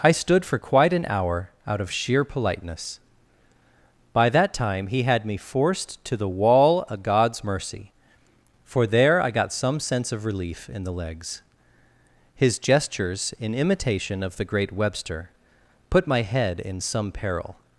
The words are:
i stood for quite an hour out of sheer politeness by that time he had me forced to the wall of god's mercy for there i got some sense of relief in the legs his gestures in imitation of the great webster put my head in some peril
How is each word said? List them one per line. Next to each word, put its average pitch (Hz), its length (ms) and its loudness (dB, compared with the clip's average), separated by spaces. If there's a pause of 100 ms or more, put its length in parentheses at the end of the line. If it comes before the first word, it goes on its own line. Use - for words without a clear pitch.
i 156 80 8
stood 180 360 2
for 131 120 -2
quite 151 360 4
an 170 160 -2
hour 90 400 -2 (180)
out 104 140 -2
of 92 100 -6
sheer 135 320 0
politeness 92 760 -4 (1120)
by 117 160 4
that 170 240 4
time 98 340 -2
he 127 140 -2
had 117 240 0
me 107 100 -4
forced - 720 -2
to 127 100 -2
the 104 120 -2
wall 127 640 4
of 101 120 -8
god's 110 420 0
mercy 98 480 -6 (760)
for 120 200 2
there 131 340 6
i 131 100 0
got 104 220 0
some 135 260 -2
sense 123 340 -4
of 107 120 -6
relief 95 500 -4
in 98 100 -8
the 92 80 -4
legs 82 500 -8 (920)
his 123 220 2
gestures 101 840 0
in 110 140 -4
imitation 120 680 -2
of 92 140 -8
the 101 80 -4
great 101 260 -2
webster 92 580 -4 (600)
put 185 180 4
my 123 140 2
head 101 380 -2
in 92 200 -8
some 104 320 -4
peril 85 480 -6 (180)